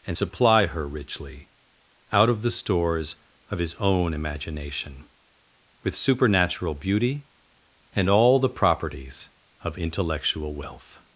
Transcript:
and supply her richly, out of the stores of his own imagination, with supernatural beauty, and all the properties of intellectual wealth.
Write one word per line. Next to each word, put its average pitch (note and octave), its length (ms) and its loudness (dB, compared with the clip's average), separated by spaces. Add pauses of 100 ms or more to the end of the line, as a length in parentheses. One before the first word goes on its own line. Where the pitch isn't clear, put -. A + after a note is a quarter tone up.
and F#2+ 120 -4
supply A2 540 4
her D2+ 200 -6
richly, C#2+ 640 -10 (640)
out G#2+ 160 4
of A2 140 -2
the A#2 80 0
stores E2+ 680 -2 (340)
of F#2 80 -4
his E2+ 160 -2
own F#2 380 2
imagination, D2+ 920 -8 (800)
with F#2 120 -2
supernatural F#2+ 800 2
beauty, A2 520 -2 (680)
and F#2+ 140 2
all A#2+ 300 6
the B2+ 100 2
properties C#2+ 800 -2 (320)
of D#2+ 160 -4
intellectual D#2+ 760 -4
wealth. - 480 -14 (140)